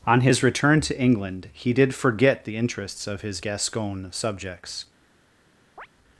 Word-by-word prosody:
On 120 +2 +6
his 130 -1 +5
return 145 +4 +4
to - - -4
England 100 -8 0
he 125 - -2
did 135 +1 +4
forget 135 -1 +2
the 110 0 -8
interests 115 -6 -5
of 100 -2 -7
his 100 -4 -7
Gascon 100 -1 -4
subjects. 95 -4 -7
115 Hz, 135 wpm, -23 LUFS, 100-130 Hz, -, On